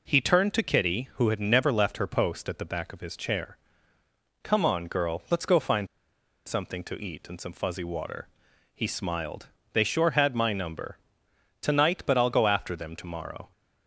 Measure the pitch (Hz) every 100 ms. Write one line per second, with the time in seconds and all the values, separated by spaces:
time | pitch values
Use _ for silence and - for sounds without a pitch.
0 | - 143 - 185 202 - - 127 90 95
1 | 127 - 117 107 104 120 143 110 101 -
2 | 101 - 95 85 - 90 85 87 82 87
3 | 85 - - 101 80 - _ _ _ _
4 | _ _ _ _ - 214 160 87 85 92
5 | 85 85 - 170 - 175 - 110 98 _
6 | _ _ _ _ - 107 92 90 - 95
7 | 98 78 - 87 90 - 95 90 87 82
8 | 80 - - _ _ _ _ _ 113 -
9 | 92 85 78 82 - _ _ 110 107 160
10 | 165 143 143 120 113 98 85 78 80 -
11 | _ _ _ _ _ _ - 147 151 180
12 | - 127 123 123 107 101 - 82 80 82
13 | 87 85 80 - - _ _ _